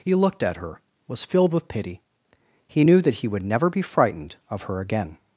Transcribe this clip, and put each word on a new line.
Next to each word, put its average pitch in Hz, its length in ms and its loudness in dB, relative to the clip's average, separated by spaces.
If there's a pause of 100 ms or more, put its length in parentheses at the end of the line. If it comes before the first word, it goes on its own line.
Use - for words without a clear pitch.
He 185 120 0
looked 190 260 0
at 87 160 -2
her, 82 240 -12 (260)
was 123 180 -8
filled 180 280 2
with 165 140 -2
pity. 90 340 -10 (680)
He 151 180 2
knew 175 180 8
that 147 140 2
he - 120 -6
would 101 160 -4
never 120 260 0
be 185 120 -4
frightened 85 540 -2 (140)
of 104 140 -8
her 92 160 -6
again. 95 380 -4 (180)